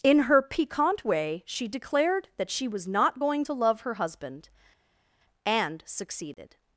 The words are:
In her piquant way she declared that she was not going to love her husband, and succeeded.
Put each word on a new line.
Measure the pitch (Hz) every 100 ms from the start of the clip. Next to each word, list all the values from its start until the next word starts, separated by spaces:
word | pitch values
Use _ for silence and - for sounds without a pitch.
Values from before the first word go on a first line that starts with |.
In | 269 294
her | 240 277
piquant | 269 - 285 - 311 415
way | 226 160 156 165
she | - - 233
declared | 254 - 285 320 381 - -
that | 185
she | - 262
was | 208 175
not | 196 285 254
going | 285 294
to | 294
love | 269 226 220
her | 247
husband, | 202 170 - 135 135 - _ _ _ _ _ _ _ _ _
and | - 220 165 156
succeeded. | - - 190 - 156 139 78 _ _